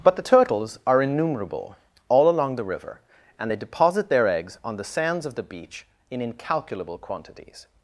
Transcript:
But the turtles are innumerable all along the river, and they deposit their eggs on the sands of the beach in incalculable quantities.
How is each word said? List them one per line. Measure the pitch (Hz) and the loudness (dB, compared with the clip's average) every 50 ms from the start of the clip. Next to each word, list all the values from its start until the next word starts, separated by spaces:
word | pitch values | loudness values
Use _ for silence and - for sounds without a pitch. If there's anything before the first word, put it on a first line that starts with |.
| 170 | 6
But | 185 185 | 4 4
the | - | 4
turtles | 175 - 254 254 247 - 113 104 110 110 - - _ | 2 4 6 6 6 4 0 -2 -2 -6 -10 -6 _
are | 127 127 131 | 2 4 4
innumerable | 135 135 139 151 160 165 147 110 101 85 78 65 50 - - _ _ _ _ _ _ | 4 2 0 0 0 -2 -2 -4 -6 -8 -8 -10 -10 -12 -16 _ _ _ _ _ _
all | _ 120 131 151 165 | _ 4 6 6 6
along | 170 160 143 135 131 | 4 2 -2 -2 -4
the | 120 107 | -6 -4
river, | 95 87 73 76 73 55 - _ _ _ _ _ _ _ | -6 -6 -8 -8 -14 -16 -16 _ _ _ _ _ _ _
and | - 107 113 | -8 -4 -4
they | 110 | -4
deposit | 101 - - - - 165 175 185 208 202 202 | -6 -6 -14 0 2 2 2 2 0 0 2
their | 143 123 113 | 2 4 4
eggs | 101 87 82 82 92 - - - | 4 2 0 -4 -8 -16 -12 -10
on | 117 110 | -8 -8
the | 101 98 | -8 -10
sands | - - 165 160 165 175 175 151 | -6 -4 -4 -2 -2 -2 -4 -6
of | 143 117 | -8 -8
the | 120 95 | -8 -10
beach | 80 90 85 85 _ - - - _ _ _ _ _ | -10 -14 -16 -16 _ -18 -20 -20 _ _ _ _ _
in | 127 123 | -8 -6
incalculable | 120 117 117 - - - 160 156 - - - 95 87 85 85 | -6 -6 -8 -10 -6 -4 -4 -4 -4 -6 -8 -8 -8 -10 -10
quantities. | 87 - - 98 85 78 - - - - - - - - _ _ _ | -14 -10 -10 -10 -10 -10 -18 -20 -20 -20 -20 -20 -20 -20 _ _ _